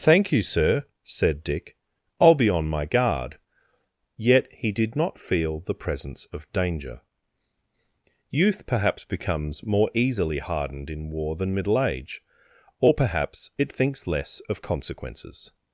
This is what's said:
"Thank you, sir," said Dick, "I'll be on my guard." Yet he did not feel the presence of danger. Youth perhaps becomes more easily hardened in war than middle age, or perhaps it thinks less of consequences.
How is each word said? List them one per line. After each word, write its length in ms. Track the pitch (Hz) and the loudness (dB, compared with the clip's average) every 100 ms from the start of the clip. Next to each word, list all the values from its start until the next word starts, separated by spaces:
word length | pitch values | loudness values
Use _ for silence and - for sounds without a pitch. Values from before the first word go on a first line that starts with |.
"Thank 300 | - 180 196 | 6 6 4
you, 100 | 127 | 0
sir," 440 | 92 - 80 123 - _ | 2 2 2 2 -4 _
said 400 | - - 87 73 | -10 0 0 0
Dick, 340 | 76 73 - _ _ _ _ _ | -4 -6 -6 _ _ _ _ _
"I'll 140 | 170 | 6
be 160 | 151 113 | 8 4
on 180 | 85 78 | 2 0
my 200 | 78 76 | -2 0
guard." 500 | 120 123 71 60 - _ _ _ _ _ _ _ - | 0 2 0 -4 -12 _ _ _ _ _ _ _ -2
Yet 340 | 113 127 - | 4 4 4
he 200 | - 113 | -6 -4
did 240 | 101 113 | 0 -2
not 240 | 131 175 - | 0 -4 -6
feel 400 | - 90 80 78 | -2 0 0 -4
the 160 | 90 | -6
presence 500 | - - 76 69 - - | -6 -4 -6 -6 -12 -12
of 180 | 80 - | -12 -6
danger. 480 | 98 90 80 67 58 _ _ _ _ _ _ _ _ _ _ _ _ _ | -2 -2 -2 -8 -14 _ _ _ _ _ _ _ _ _ _ _ _ _
Youth 360 | 135 202 - - | 2 2 0 -2
perhaps 380 | 117 101 - | 0 0 -2
becomes 580 | - 92 - 80 76 73 | -8 -6 -2 -2 -2 -6
more 280 | - 101 110 | -2 2 2
easily 440 | 117 127 113 82 73 | 2 0 0 -2 -2
hardened 520 | 69 80 71 69 71 | -4 -4 -4 -6 -8
in 200 | 76 78 | -8 -6
war 260 | 80 78 80 | -6 -4 -4
than 180 | 95 | -2
middle 240 | 98 92 113 | -2 0 0
age, 380 | 127 67 - - _ _ _ _ _ _ | 0 -4 -10 -16 _ _ _ _ _ _
or 140 | 131 | 4
perhaps 560 | 151 123 85 71 - - - | 4 2 0 -2 -4 -10 -4
it 120 | 139 | -4
thinks 380 | - 135 139 - | 0 -2 -2 -4
less 320 | 78 67 - - | -4 -2 -8 -6
of 140 | 104 | -8
consequences. 880 | - 76 - 73 64 55 - - - _ _ | -4 -4 -4 -10 -10 -12 -14 -12 -14 _ _